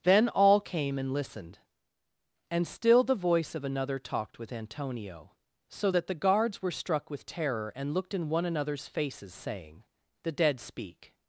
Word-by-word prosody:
Then 200 +6 +7
all 200 0 +7
came 145 -9 -3
and 135 0 -2
listened; 110 -11 -6 0.9
and 170 0 0
still 235 +2 +6
the 265 +1 +2
voice 175 -5 +1
of 160 -3 -5
another 135 0 -2
talked 110 -5 -5
with 115 0 -10
Antonio; 110 - -8 0.3
so 200 - 0
that 180 -2 +1
the 185 - -1
guards 195 +6 +2
were 185 -1 -1
struck 155 -4 -2
with 145 - -8
terror 125 - -3
and 140 +2 -4
looked 185 +2 -3
in 170 -5 -2
one 165 +2 +1
another's 150 -4 -3
faces, 130 - -5
saying, 85 -6 -9 0.4
"The 165 - -3
dead 145 -4 +2
speak! 105 -9 -12
150 Hz, 170 wpm, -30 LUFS, 125-180 Hz, 0.9 s, Then